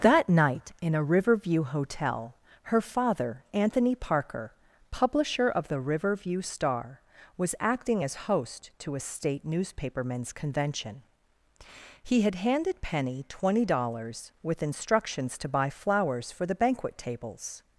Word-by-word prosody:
That 325 -1 +8
night 150 -7 +4
in 165 -2 +1
a 155 - +2
Riverview 180 +1 +4
hotel, 130 -5 -3 0.3
her 230 0 +3
father, 190 - -1
Anthony 220 +5 +3
Parker, - - -2 0.4
publisher 255 -1 +2
of - - 0
the 150 -3 -2
Riverview 180 +6 -1
Star, 125 -7 -3 0.4
was 180 -2 0
acting 235 -2 +1
as 135 - -4
host 165 - -1
to 150 -4 -6
a - - -5
state 140 +1 -3
newspapermen's 130 -8 -4
convention. 145 -5 -3 1.0
He 245 -3 +4
had 210 -2 +2
handed 285 - +1
Penny 135 -4 -3
twenty 205 +5 +2
dollars, 115 - -2
with 165 0 -3
instructions 150 - 0
to 155 - -7
buy 135 0 +2
flowers 145 -7 0
for 180 - -4
the 195 +1 -2
banquet 245 +4 +1
tables. 120 -3 -8
165 Hz, 130 wpm, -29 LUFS, 135-210 Hz, 1.0 s, That